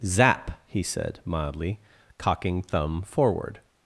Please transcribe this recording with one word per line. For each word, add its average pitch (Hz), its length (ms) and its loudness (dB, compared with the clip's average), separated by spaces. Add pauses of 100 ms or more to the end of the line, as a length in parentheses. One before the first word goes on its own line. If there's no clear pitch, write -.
"Zap," 101 600 4
he 95 180 -4
said 78 420 -6
mildly, 78 540 -4 (380)
cocking 90 460 0
thumb 80 400 -2
forward. - 580 -2 (240)